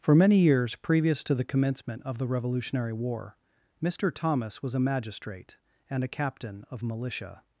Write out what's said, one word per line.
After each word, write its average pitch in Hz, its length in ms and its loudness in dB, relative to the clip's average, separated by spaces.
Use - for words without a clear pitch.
For 147 140 6
many 196 240 8
years 135 340 4
previous 160 520 0
to 143 100 2
the 120 80 -2
commencement 135 640 -2
of 127 100 -6
the 131 80 -4
Revolutionary 123 680 -4
war, 113 440 -6
Mister 175 300 -2
Thomas 139 540 -4
was 127 100 -4
a 131 60 0
magistrate 113 800 -4
and 131 120 -2
a 127 80 -6
captain 113 600 -8
of 113 100 -8
militia. 113 640 -8